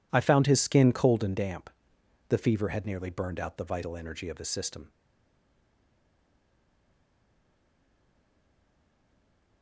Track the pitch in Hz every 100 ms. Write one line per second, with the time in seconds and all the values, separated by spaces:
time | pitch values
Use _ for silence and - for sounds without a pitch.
0 | _ 135 - 143 139 135 - 139 131 -
1 | 131 113 104 95 98 87 - _ _ _
2 | _ _ _ 117 127 107 101 104 104 92
3 | 90 87 92 87 82 - 87 90 85 85
4 | 82 80 87 78 85 - - - 78 _
5 | _ _ _ _ _ _ _ _ _ _
6 | _ _ _ _ _ _ _ _ _ _
7 | _ _ _ _ _ _ _ _ _ _
8 | _ _ _ _ _ _ _ _ _ _
9 | _ _ _ _ _ _